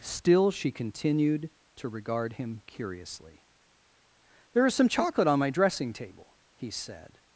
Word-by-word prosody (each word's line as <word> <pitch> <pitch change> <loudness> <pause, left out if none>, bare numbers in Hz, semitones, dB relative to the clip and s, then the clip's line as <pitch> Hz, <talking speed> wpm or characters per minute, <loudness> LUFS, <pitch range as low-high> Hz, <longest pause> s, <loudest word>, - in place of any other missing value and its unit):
Still 180 +3 +4
she 180 -7 -3
continued 150 +7 -1 0.2
to 135 - -9
regard 115 0 -5
him 115 -2 -9
curiously. 90 - -12 1.1
"There 245 +2 +5
is 260 - +4
some 265 -2 +5
chocolate 335 - +2
on 145 -1 +4
my 140 0 +1
dressing 180 -6 +1
table," 105 - -16 0.2
he - - -11
said. - - -10
140 Hz, 140 wpm, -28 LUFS, 115-180 Hz, 1.1 s, There